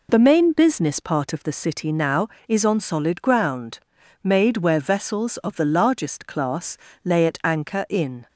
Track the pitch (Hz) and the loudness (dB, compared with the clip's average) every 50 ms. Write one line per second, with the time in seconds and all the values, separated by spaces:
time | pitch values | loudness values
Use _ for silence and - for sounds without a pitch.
0 | _ - 240 226 240 269 302 339 339 339 311 - 320 330 302 - 170 151 143 - | _ 2 4 6 6 6 6 6 4 4 4 4 4 4 4 2 -2 -2 -2 -4
1 | _ - 165 151 139 - - 147 _ 156 139 - - 170 151 - - 156 156 156 | _ -2 -2 -2 -2 -4 -8 -6 _ -8 -8 -4 -6 -6 -6 -4 -4 -4 -2 -2
2 | 151 139 139 156 208 - - - _ - 226 214 208 214 214 220 - - 214 208 | 0 0 0 0 -2 -4 -8 -20 _ -2 -2 2 2 2 0 0 -2 -4 -4 -2
3 | 147 165 175 - - 262 247 233 196 147 131 127 117 113 - - _ _ _ _ | -2 -2 -2 -2 0 0 2 2 2 0 -2 -6 -8 -12 -14 -16 _ _ _ _
4 | _ _ _ _ - 190 196 190 202 240 226 220 170 170 160 156 135 - 196 202 | _ _ _ _ -2 2 2 4 4 2 2 2 2 2 2 2 0 0 -2 -2
5 | - - 214 208 226 233 - - - - - - 156 147 151 170 196 247 262 - | -2 -6 -4 -4 -4 -4 -6 -6 -8 -8 -2 -2 0 2 2 2 2 2 0 -2
6 | - 139 - - - - - 156 139 127 131 175 - - - _ - - - _ | -6 -10 -10 -14 -16 -8 -6 -4 -4 -2 -4 -6 -8 -12 -16 _ -20 -20 -20 _
7 | _ 180 175 170 165 165 - - - 165 160 156 147 - - 196 196 _ - 190 | _ 0 2 2 2 0 0 -2 -4 -2 -2 -2 -4 -4 -6 -6 -6 _ -2 -4
8 | 151 131 127 123 117 _ _ | -2 -4 -6 -12 -16 _ _